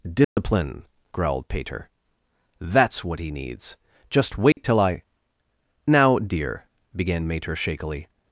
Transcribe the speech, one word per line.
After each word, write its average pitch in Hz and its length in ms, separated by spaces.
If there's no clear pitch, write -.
"Discipline!" 90 720
growled 73 360
Pater. - 440
"That's 113 440
what 85 160
he 82 100
needs! 67 480
Just - 260
wait 127 300
till 113 180
I" 92 220
"Now, 139 320
dear" 78 480
began 85 300
Mater 82 300
shakily. 76 520